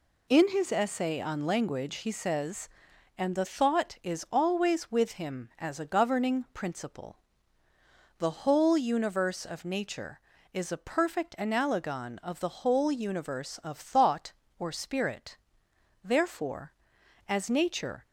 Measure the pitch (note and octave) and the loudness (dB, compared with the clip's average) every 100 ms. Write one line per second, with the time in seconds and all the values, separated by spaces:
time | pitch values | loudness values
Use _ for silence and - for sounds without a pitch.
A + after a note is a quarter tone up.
0 | _ _ _ C4+ G4 G4 F4+ F#3 G#3 - | _ _ _ 6 6 4 0 0 -2 -2
1 | E3+ D#3 G#2 D3+ D3 G#3+ G#3+ C3+ C#3+ - | -2 -2 -4 -2 0 0 0 -2 -4 -6
2 | A3+ G#3 F#3+ D3+ D3 G3 - - _ - | -8 -4 -2 -2 -4 -8 -14 -20 _ -20
3 | _ - F#3 F#3 F#3 - C#4 E4 - - | _ -6 -4 -2 -4 2 2 2 -2 -8
4 | F3+ E3 - A#3+ D#4+ F4 F4 E4 - A#3 | -6 -6 0 2 2 4 2 2 0 0
5 | A3+ - D#3 C3 A#2 - D#3+ C#3+ D3 G3 | 0 -2 -6 -6 -10 -8 -8 -6 0 2
6 | A#3 B3+ B3+ B3+ B3 - F#3 - D3+ - | 4 2 2 0 -4 -6 -6 -6 -12 -12
7 | - - _ _ _ _ _ _ _ _ | -16 -16 _ _ _ _ _ _ _ _
8 | _ _ E3 D#3+ C4+ D4 D#4+ E4 A#3 A#3 | _ _ -2 0 4 6 6 4 2 0
9 | A3 F#3+ F#3 F#3 E3 E3 F3 F#3+ G3+ - | 0 0 0 -2 -10 -8 -4 -4 -4 -8
10 | F2 - _ _ _ A3+ - E3 - - | -10 -14 _ _ _ -6 -4 -6 -4 0
11 | E4 F4 E4 - G#3 A3 C#4+ G#3 D#3+ C3+ | 0 0 -6 -6 -2 0 2 0 -2 -6
12 | A#2+ A#2 F3 F3 F3 - B3+ B3+ D4 C4+ | -8 -8 -10 -4 -6 -2 2 4 2 0
13 | G#3 F#3 D3+ C3 C#3+ - D#3 C#3+ - - | -2 -4 -4 -6 -6 -10 -12 -12 0 6
14 | A3+ D3 - _ _ _ E3+ - - C4+ | 6 4 -6 _ _ _ -6 -6 -6 -2
15 | F#3 A2 - - _ _ _ _ _ _ | -2 -4 -14 -20 _ _ _ _ _ _
16 | F#3 B3+ F4 - D3+ - C#3+ _ _ _ | 0 0 0 -4 -6 -6 -12 _ _ _
17 | _ _ - G3+ G3 B3+ F4 - C3+ - | _ _ -4 -4 0 2 2 -2 -8 -10
18 | _ | _